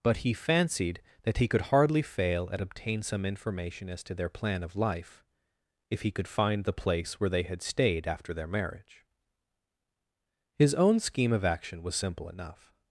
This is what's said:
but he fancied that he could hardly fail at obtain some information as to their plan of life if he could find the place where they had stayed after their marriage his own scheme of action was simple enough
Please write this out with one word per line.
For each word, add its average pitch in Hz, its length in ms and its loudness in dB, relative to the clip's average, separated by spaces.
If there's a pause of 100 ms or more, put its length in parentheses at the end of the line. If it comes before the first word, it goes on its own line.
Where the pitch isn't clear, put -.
but 117 140 2
he 120 160 0
fancied 156 680 0 (220)
that - 140 0
he 123 100 4
could 107 140 2
hardly 151 400 4
fail 90 500 0
at 98 100 -4
obtain 107 420 -4
some 101 220 -4
information 95 640 -6
as 90 140 -10
to 92 120 -8
their 87 140 -2
plan 95 340 -4
of 85 120 -10
life 95 480 -4 (640)
if - 120 -4
he 107 100 0
could 95 160 -4
find 104 380 0
the 98 80 0
place 85 460 -2
where 101 100 2
they 90 140 2
had 90 180 -8
stayed 90 460 0
after 80 260 -6
their 80 140 -6
marriage - 580 -6 (1500)
his 143 160 6
own 202 260 6
scheme 120 340 2
of 101 120 2
action 85 380 -2
was 87 120 -4
simple 85 340 -4
enough 87 440 -14 (160)